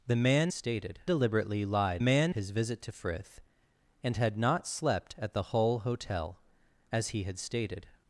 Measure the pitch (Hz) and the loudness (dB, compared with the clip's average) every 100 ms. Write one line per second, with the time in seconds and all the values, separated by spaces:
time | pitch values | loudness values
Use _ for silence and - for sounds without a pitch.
0 | - 120 123 143 170 - 120 113 104 - | 0 2 4 4 2 -2 -4 -4 -6 -8
1 | - 170 120 110 101 104 101 104 98 90 | 0 2 4 2 0 0 2 2 2 2
2 | 123 139 160 123 98 101 113 117 - - | 4 4 2 0 -2 -2 -2 -4 -10 -6
3 | 98 85 - - - _ _ _ _ _ | -6 -6 -8 -18 -20 _ _ _ _ _
4 | 123 110 117 104 117 175 - - 156 92 | -4 0 0 2 2 2 -2 -2 0 0
5 | - - 107 104 95 113 113 120 110 120 | -4 -8 -4 -4 0 2 2 2 -2 -4
6 | - 92 80 87 _ _ _ _ _ 113 | -4 -4 -4 -10 _ _ _ _ _ -4
7 | 107 110 92 92 - 120 104 104 - - | -2 -4 -4 -6 -6 -4 -4 -8 -12 -20